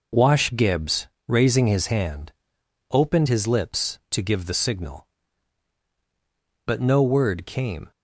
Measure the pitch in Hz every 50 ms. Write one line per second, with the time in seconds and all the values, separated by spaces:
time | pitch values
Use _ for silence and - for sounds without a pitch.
0 | _ _ - 117 120 139 147 143 - - 123 113 120 101 90 80 80 78 - -
1 | - _ _ _ _ - 120 117 127 131 120 131 123 110 104 92 - - 117 107
2 | 92 80 73 71 73 - _ _ _ _ _ _ _ _ _ _ _ _ - 131
3 | 156 151 - 165 156 131 123 110 101 113 120 113 85 - - - - - - _
4 | _ _ - - 95 - 107 95 87 90 90 - - 131 110 90 85 71 67 64
5 | _ _ _ _ _ _ _ _ _ _ _ _ _ _ _ _ _ _ _ _
6 | _ _ _ _ _ _ _ _ _ _ _ _ _ - 117 117 127 127 135 143
7 | 139 123 131 139 135 110 92 87 85 - - 127 131 117 90 73 - - _ _